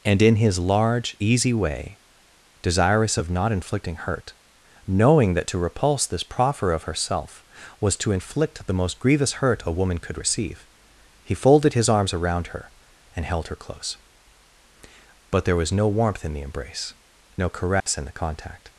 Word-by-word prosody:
And 105 -1 +3
in 110 +1 +7
his 110 -4 +3
large, 110 +6 +1
easy 120 +4 +3
way, 80 -11 -3 0.6
desirous 105 +4 +3
of 85 - -3
not 90 +6 0
inflicting 90 -3 -5
hurt, - - -7 0.5
knowing 110 - +5
that 90 - -2
to 95 - -3
repulse 135 +11 +1
this 90 -1 -4
proffer 125 -8 0
of 80 - -3
herself - - -4 0.4
was 100 -4 +2
to 110 - -1
inflict 105 - -3
the 100 - -2
most 90 -1 -2
grievous 140 0 +3
hurt 125 -6 0
a 85 - -2
woman 90 0 -1
could - - -10
receive, - - -2 0.6
he - - -3
folded 150 +2 +6
his 120 -2 +3
arms 100 -3 +3
around 85 -1 -2
her - - -13 0.4
and - - -6
held - - -4
her - - -9
close. - - -9 1.3
But 95 -1 +1
there 90 -2 +2
was 85 +1 -1
no 105 +2 +2
warmth 105 -2 0
in 80 - -6
the 75 - -8
embrace, 70 0 -8 0.4
no - - -1
caress 95 +1 -1
in - - -7
the - - -14
contact. 80 -2 -9
100 Hz, 170 wpm, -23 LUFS, 90-115 Hz, 1.3 s, in